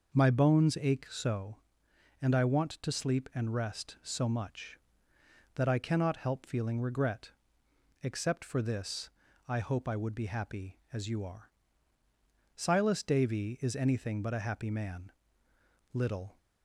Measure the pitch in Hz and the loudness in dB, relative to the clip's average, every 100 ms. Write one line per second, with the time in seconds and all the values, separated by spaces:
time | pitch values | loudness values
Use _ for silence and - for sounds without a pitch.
0 | _ 135 131 123 147 156 156 - 139 135 | _ 4 6 8 6 8 6 4 0 0
1 | - - 123 104 98 110 _ _ _ _ | -2 -4 -2 -2 -6 -16 _ _ _ _
2 | _ _ 131 127 127 139 160 - - - | _ _ 2 4 4 2 0 -4 -6 -2
3 | 135 131 131 127 113 120 113 - - - | 0 0 -2 -4 -2 -2 -4 -8 -14 -16
4 | - - 120 117 98 - - - _ _ | -10 -2 0 0 -4 -12 -16 -18 _ _
5 | _ _ _ - _ - 127 127 - 165 | _ _ _ -20 _ -2 2 2 2 2
6 | 165 156 127 131 - 123 113 117 123 123 | 2 0 -4 -4 -4 -2 0 -2 -2 0
7 | 135 101 - _ _ _ _ _ _ _ | -2 -2 -12 _ _ _ _ _ _ _
8 | 131 - 170 170 - 135 113 107 98 - | -8 -2 -2 -4 -2 -2 0 -2 -4 -10
9 | - _ _ _ - 120 104 131 123 107 | -12 _ _ _ -6 -4 0 -2 -2 -4
10 | 113 110 107 113 101 104 95 - _ 113 | -4 -4 -4 -4 -6 -8 -10 -14 _ -8
11 | 104 113 95 104 - _ _ _ _ _ | -4 -4 -6 -10 -20 _ _ _ _ _
12 | _ _ _ _ _ - - 180 214 202 | _ _ _ _ _ -6 2 4 4 0
13 | - 139 127 110 104 123 127 135 131 127 | 2 2 4 0 -2 -2 -4 2 2 2
14 | 120 104 107 117 104 107 110 107 101 90 | -2 -4 -2 -4 -4 -4 -2 -2 -4 -8
15 | 95 _ _ _ _ _ _ _ _ 123 | -14 _ _ _ _ _ _ _ _ -4
16 | 123 98 98 _ _ _ | -2 -4 -8 _ _ _